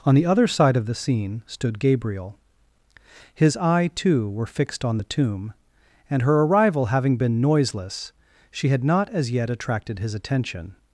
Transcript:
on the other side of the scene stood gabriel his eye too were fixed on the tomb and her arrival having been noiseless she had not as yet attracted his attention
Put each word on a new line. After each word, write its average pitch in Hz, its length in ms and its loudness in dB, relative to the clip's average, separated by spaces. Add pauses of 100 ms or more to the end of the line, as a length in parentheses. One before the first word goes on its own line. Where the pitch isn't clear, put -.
on 139 120 4
the 147 100 6
other 196 220 4
side 135 280 2
of 113 120 0
the 117 80 -4
scene 110 500 -4
stood 113 340 -4
gabriel 107 560 -2 (960)
his 156 240 4
eye 175 360 2
too 127 360 0
were 107 160 -6
fixed - 380 -6
on 113 140 0
the 107 80 -4
tomb 107 500 -4 (560)
and 139 120 0
her 151 200 4
arrival 165 440 2
having 131 320 0
been 117 240 0
noiseless 127 680 -2 (380)
she - 200 -2
had 131 140 0
not 180 260 2
as 160 200 -2
yet 120 200 -2
attracted 113 500 -6
his 107 140 -6
attention 101 600 -6 (200)